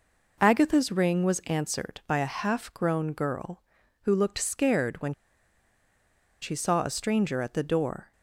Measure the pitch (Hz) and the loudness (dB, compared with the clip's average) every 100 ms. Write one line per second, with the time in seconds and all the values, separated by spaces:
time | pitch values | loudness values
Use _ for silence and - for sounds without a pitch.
0 | _ _ _ _ 202 233 302 302 262 185 | _ _ _ _ 4 6 4 4 2 2
1 | 180 175 180 185 - 156 151 - - - | 2 2 2 0 -2 -4 -2 -6 -8 -14
2 | - 147 135 - 208 233 - - 175 160 | -4 -2 -2 -4 -2 -4 -6 -4 0 0
3 | 156 151 143 - - 175 _ _ _ _ | -2 -4 -4 -4 -8 -14 _ _ _ _
4 | - 196 202 - - - 277 202 120 - | 0 2 2 -2 -6 0 2 2 0 -4
5 | 143 143 _ _ _ _ _ _ _ _ | -8 -8 _ _ _ _ _ _ _ _
6 | _ _ _ _ - 147 - 175 143 - | _ _ _ _ -8 -4 0 0 0 -4
7 | - 220 185 131 123 156 151 165 143 - | -2 0 0 -2 -2 -4 0 0 0 -6
8 | - _ | -14 _